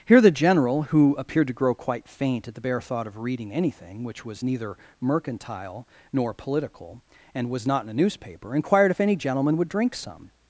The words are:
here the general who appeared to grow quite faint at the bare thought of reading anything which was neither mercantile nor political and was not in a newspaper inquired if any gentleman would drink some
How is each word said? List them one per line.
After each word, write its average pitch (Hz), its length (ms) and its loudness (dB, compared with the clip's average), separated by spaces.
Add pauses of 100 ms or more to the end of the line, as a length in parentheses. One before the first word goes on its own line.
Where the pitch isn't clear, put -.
here 233 140 10
the 220 120 10
general 151 520 2
who 147 320 4
appeared 139 320 0
to 123 60 -6
grow 123 220 0
quite - 320 -6
faint 127 400 -4
at 110 80 -14
the 123 60 -14
bare 123 220 -4
thought 117 280 -6
of 104 100 -14
reading 120 340 -8
anything 117 520 -6
which 117 220 -12
was 107 180 -10
neither 117 360 -6 (220)
mercantile 117 880 -6 (240)
nor 120 220 -2
political 123 680 -8 (320)
and 120 160 -4
was 123 160 -6
not 135 180 0
in 110 60 -14
a 107 40 -12
newspaper 117 600 -4
inquired 196 380 4
if - 80 -2
any 202 160 2
gentleman 139 420 0
would 170 120 0
drink 226 260 -2
some 82 360 -14 (180)